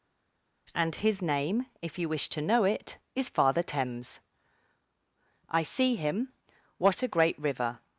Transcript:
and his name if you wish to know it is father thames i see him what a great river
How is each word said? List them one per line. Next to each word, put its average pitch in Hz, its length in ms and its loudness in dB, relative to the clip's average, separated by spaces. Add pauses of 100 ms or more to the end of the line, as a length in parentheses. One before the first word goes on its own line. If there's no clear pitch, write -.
(720)
and 165 220 0
his 208 260 0
name 165 440 0 (160)
if 170 160 -8
you 170 100 -2
wish 156 220 -2
to 151 120 -4
know 208 220 2
it - 340 -2 (180)
is 262 140 -2
father 139 320 2
thames 127 580 -4 (1300)
i 165 140 0
see 254 320 0
him 175 340 -2 (460)
what 185 260 2
a 247 60 -2
great 165 300 2
river 127 400 -2 (200)